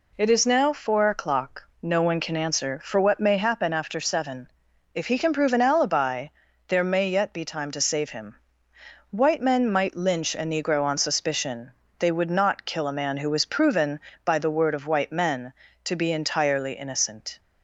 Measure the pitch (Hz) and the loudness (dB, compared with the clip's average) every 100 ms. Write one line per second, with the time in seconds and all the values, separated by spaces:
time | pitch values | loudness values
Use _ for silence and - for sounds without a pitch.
0 | _ - 214 226 240 247 285 294 - 214 | _ -2 4 4 4 4 2 0 0 2
1 | 214 208 170 135 135 - - _ 170 170 | 2 0 0 0 -2 -16 -20 _ 0 2
2 | 170 165 156 160 160 156 135 135 - 196 | 2 0 -2 -2 -2 -2 -4 -6 0 2
3 | 196 - 208 202 214 233 170 160 151 165 | 4 4 2 2 0 0 0 -2 -4 -6
4 | - 170 143 127 127 _ _ _ _ 170 | -2 -2 -4 -10 -14 _ _ _ _ -8
5 | - 247 330 277 277 240 247 320 247 156 | -2 0 0 2 2 4 4 4 2 2
6 | 131 127 147 _ _ _ - 185 180 190 | 0 -4 -8 _ _ _ -2 0 2 0
7 | 196 185 208 175 165 160 147 143 - 151 | 2 0 -2 -6 -8 -8 -8 -4 -2 -2
8 | 147 117 107 - _ _ _ _ - - | -4 -8 -14 -18 _ _ _ _ -20 -20
9 | _ 196 277 330 254 254 240 190 190 - | _ 2 4 4 2 2 2 2 0 0
10 | 185 170 156 - 160 156 151 147 143 143 | 0 0 -2 -4 -2 -2 0 2 2 0
11 | - - - 151 143 117 123 _ _ _ | -2 -2 -2 -4 -4 -8 -12 _ _ _
12 | 175 165 170 180 196 - - 165 147 143 | 0 0 0 2 0 -2 -6 -4 -4 -2
13 | 143 139 147 151 - - 311 190 147 147 | -2 -2 -2 -2 -2 2 2 2 0 -4
14 | - - - 160 156 156 160 147 143 151 | -12 -6 -2 0 0 0 0 0 -2 -2
15 | - 160 175 131 123 _ - _ - 175 | 0 -2 -2 -2 -8 _ -20 _ -6 -2
16 | 165 156 151 160 147 139 135 - 135 131 | 0 -2 -2 0 2 0 -2 -8 -8 -4
17 | - 107 - - _ _ | -4 -6 -16 -16 _ _